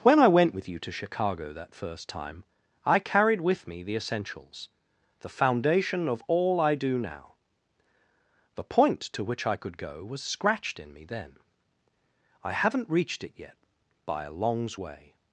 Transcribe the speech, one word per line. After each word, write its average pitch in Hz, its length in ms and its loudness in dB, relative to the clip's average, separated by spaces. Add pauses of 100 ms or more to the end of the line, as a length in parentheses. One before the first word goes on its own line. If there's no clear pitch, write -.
When 277 140 10
I 277 100 10
went 175 280 6
with 95 120 -6
you 87 120 -8
to - 120 -8
Chicago 92 600 -4
that 82 220 -14
first 82 340 -10
time, 76 340 -10 (440)
I 170 100 6
carried 208 420 4
with 175 280 -2
me 87 160 -10
the 101 120 -4
essentials, 98 720 -6 (520)
the - 100 -12
foundation 151 800 2
of 117 180 -4
all 180 320 2
I 151 140 2
do 131 240 -2
now. 76 360 -8 (1200)
The 101 80 -6
point - 380 4
to - 220 -8
which 120 220 -4
I 107 100 0
could 87 220 -10
go 78 260 -10
was 127 200 -10
scratched - 560 -2
in 73 120 -16
me 73 140 -18
then. 85 320 -10 (1040)
I 95 80 -4
haven't 233 380 0
reached 160 340 -2
it 85 120 -14
yet, 76 200 -18 (520)
by 76 160 -4
a 73 80 -10
longs 113 480 -2
way." 73 380 -14 (180)